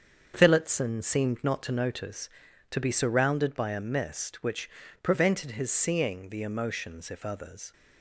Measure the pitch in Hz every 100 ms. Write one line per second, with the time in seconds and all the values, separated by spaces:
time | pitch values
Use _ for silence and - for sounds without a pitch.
0 | _ _ - - 175 160 160 - 120 113
1 | - 143 131 120 143 135 - 123 123 -
2 | 98 101 - - - - _ - 127 -
3 | 127 120 135 147 143 139 107 104 104 139
4 | 85 - - - 120 107 - - - -
5 | - 180 180 190 143 110 131 - - 170
6 | 127 92 95 107 107 107 117 - - 82
7 | - 92 104 98 - - - _ - _